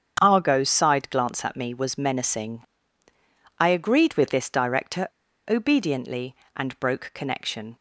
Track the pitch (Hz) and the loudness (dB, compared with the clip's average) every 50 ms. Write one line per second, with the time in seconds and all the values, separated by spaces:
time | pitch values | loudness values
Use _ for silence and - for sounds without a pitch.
0 | _ _ _ - 185 202 196 190 165 151 135 135 139 - - - 170 156 143 139 | _ _ _ 4 6 6 6 6 4 4 2 2 2 0 2 2 4 4 4 2
1 | - _ - 131 123 120 - - - - - 127 123 120 123 123 135 131 - - | 0 _ -2 0 0 0 -4 -6 -8 -6 -6 -6 -8 -8 -4 -4 -4 -4 -4 -2
2 | 139 139 131 127 120 - - 113 110 110 117 113 - _ _ _ _ _ _ _ | -2 -2 -2 -2 -4 -4 -4 -4 -6 -8 -10 -14 -16 _ _ _ _ _ _ _
3 | _ _ _ _ _ _ _ _ _ - _ _ 165 175 180 175 160 202 240 302 | _ _ _ _ _ _ _ _ _ -20 _ _ 2 2 2 2 2 2 4 4
4 | 330 311 - - 139 - - 131 - - - 139 123 123 123 135 - _ - 175 | 4 4 4 0 0 2 2 -2 -2 -2 -2 -2 0 0 0 -2 -2 _ -6 -6
5 | 185 - _ _ _ _ _ _ _ - 214 240 214 294 294 269 196 160 139 131 | -6 -6 _ _ _ _ _ _ _ -2 -2 0 2 2 2 2 2 0 -4 -4
6 | - - 127 123 123 131 _ _ _ _ _ - 135 131 - _ - 127 131 - | -4 -6 -8 -8 -8 -10 _ _ _ _ _ -6 -6 -6 -4 _ -2 -2 -2 -2
7 | - - _ - 147 139 - - - - - 113 107 110 117 _ | -6 -16 _ -8 -6 -6 -6 -6 -6 -10 -10 -8 -12 -14 -16 _